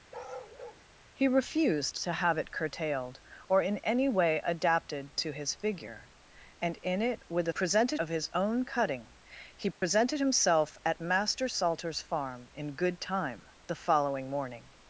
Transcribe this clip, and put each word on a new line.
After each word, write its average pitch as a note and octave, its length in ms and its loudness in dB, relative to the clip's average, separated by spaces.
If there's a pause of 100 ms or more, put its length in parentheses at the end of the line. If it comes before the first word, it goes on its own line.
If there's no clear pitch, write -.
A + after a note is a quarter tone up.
(1160)
He C4+ 120 2
refused B3+ 720 2
to F3 100 -2
have D#3+ 260 2
it - 120 -4
curtailed, C#3+ 720 -4 (280)
or F#3 140 6
in G3+ 160 0
any B3 300 2
way F3 360 4
adapted E3 720 0
to D#3+ 120 -4
his C#3+ 240 -4
figure, C3+ 560 -6 (500)
and E3+ 220 0
in F#3 200 0
it, A#3 260 -2
with E3+ 200 0
a E3 60 -2
presented G#3 520 2
of E3+ 120 -2
his D#3+ 240 -4
own G#3+ 320 0
cutting, D#3 460 -2 (480)
he G3+ 120 -2
presented A3 520 2
himself F3+ 640 2
at E3 160 0
Master G3 480 0
Salter's E3 520 -2
farm C3 540 -6
in D3 200 -6
good F3+ 260 -2
time D3+ 440 -4 (220)
the - 80 -4
following C#3 540 2
morning. B2+ 400 -6 (200)